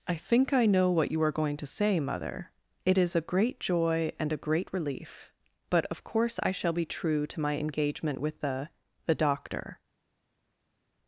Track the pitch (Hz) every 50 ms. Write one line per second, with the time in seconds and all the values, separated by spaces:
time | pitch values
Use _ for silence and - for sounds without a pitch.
0 | _ - 170 156 - - 233 247 262 - 285 254 233 214 196 185 185 185 180 165
1 | 143 - - 156 156 156 147 - 156 147 147 147 160 139 - - 208 214 196 165
2 | 143 127 120 87 80 69 - - 175 - _ _ _ _ _ _ _ 185 180 185
3 | 180 170 - 170 160 - 180 190 214 254 - _ - - 180 170 165 165 160 165
4 | 165 156 - - 165 151 151 147 - 151 156 165 190 - - 185 156 143 135 -
5 | 160 - - - - - _ _ _ _ _ _ _ _ - 170 - - - -
6 | _ - - 220 233 226 - - - 185 185 - - 170 160 175 165 - - -
7 | - 160 156 151 147 - - 170 147 147 147 - 151 151 143 - 147 147 147 -
8 | - 151 139 - 143 151 - _ - 139 131 131 143 - _ _ _ _ _ _
9 | _ - 156 - 156 147 139 - _ - - - - - - _ _ _ _ _
10 | _ _ _ _ _ _ _ _ _ _ _ _ _ _ _ _ _ _ _ _
11 | _